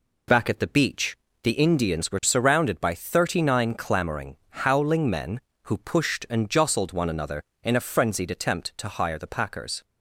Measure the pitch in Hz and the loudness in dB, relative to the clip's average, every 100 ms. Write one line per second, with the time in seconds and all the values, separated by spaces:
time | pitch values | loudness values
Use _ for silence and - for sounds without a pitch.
0 | _ _ - 120 117 - 98 143 123 - | _ _ 2 2 2 -2 0 2 2 0
1 | - - _ _ 117 113 156 160 107 80 | -6 -6 _ _ -2 2 4 4 2 0
2 | - 98 - 127 127 151 143 87 87 87 | -2 -2 0 2 4 4 0 0 -2 -4
3 | - 170 170 180 151 127 117 113 - 98 | 0 2 2 2 2 2 0 -4 0 0
4 | 85 73 69 67 _ - 135 139 147 160 | 0 -6 -10 -16 _ -2 2 2 2 2
5 | 143 80 65 117 _ _ - 107 - 170 | 0 -2 -4 -8 _ _ -6 -6 0 0
6 | 151 - - 113 107 156 156 117 92 90 | 0 -4 -2 -2 2 2 2 0 -2 -2
7 | 85 80 73 76 - _ 113 123 - - | -2 -2 -4 -8 -10 _ 0 0 0 0
8 | 117 98 90 - - 87 - - 104 - | 2 0 -4 -4 -2 -4 -6 -10 -10 -2
9 | 87 78 - - 107 - 58 - _ _ | -2 -2 -6 -6 -4 -6 -10 -10 _ _